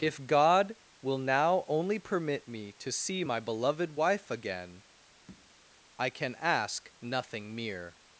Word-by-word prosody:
If 150 -3 -1
God 175 - +6 0.2
will 135 0 -2
now 145 +8 +4
only 175 +8 +1
permit 160 - -2
me 110 -3 -10
to 130 - -8
see 185 +8 0
my 115 -9 -1
beloved 135 +9 -1
wife 200 +7 +2
again, 90 -4 -7 1.1
I - - 0
can - - -4
ask - - 0
nothing 120 -3 -5
mere!" 95 -7 -7
135 Hz, 130 wpm, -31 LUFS, 115-165 Hz, 1.1 s, God